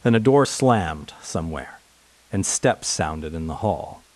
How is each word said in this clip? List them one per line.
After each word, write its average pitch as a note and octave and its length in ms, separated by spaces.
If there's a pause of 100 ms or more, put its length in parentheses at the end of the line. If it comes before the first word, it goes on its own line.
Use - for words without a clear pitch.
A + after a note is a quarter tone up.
Then A#2 120
a A2+ 40
door C3 280
slammed F2+ 760
somewhere. D#2+ 600 (480)
And G2 140
steps - 440
sounded D#2 460
in D#2+ 120
the D#2+ 160
hall. F#2+ 400 (120)